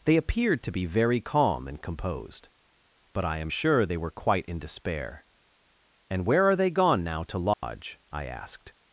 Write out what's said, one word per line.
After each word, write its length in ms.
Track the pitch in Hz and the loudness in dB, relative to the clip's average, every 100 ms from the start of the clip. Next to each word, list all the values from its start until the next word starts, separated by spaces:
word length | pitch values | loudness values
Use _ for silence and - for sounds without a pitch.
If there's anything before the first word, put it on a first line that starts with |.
They 120 | - 160 | 4 4
appeared 460 | - 233 240 147 | 4 0 2 0
to 80 | - | -2
be 160 | 92 90 | -2 0
very 340 | 98 117 120 | 2 4 2
calm 460 | - 147 127 65 67 | 2 2 4 2 -4
and 140 | 69 | -8
composed, 680 | - 82 92 78 53 - - _ _ _ _ _ _ | -8 -4 -4 -4 -8 -16 -20 _ _ _ _ _ _
but 100 | 101 | -4
I 140 | 85 80 | -2 -2
am 140 | 80 | -4
sure 360 | - 160 139 | 0 2 4
they 120 | 92 85 | 2 0
were 260 | 82 - | -4 -4
quite 220 | - 98 | 0 0
in 140 | 85 85 | -2 -8
despair.' 680 | 78 - 95 78 62 - _ _ _ _ _ _ _ _ _ | -6 -6 -4 -4 -6 -12 _ _ _ _ _ _ _ _ _
'And 160 | 92 | -2
where 200 | 90 156 | 2 4
are 100 | 196 | 4
they 160 | 185 185 | 4 2
gone 320 | 170 180 117 | 4 4 4
now 220 | 85 80 | 0 -4
to 140 | 80 95 | -4 -2
lodge?' 600 | 90 104 58 55 - - _ | 0 0 -2 -10 -14 -18 _
I 160 | 73 | -8
asked. 480 | 67 60 - - - _ _ | -8 -10 -12 -16 -18 _ _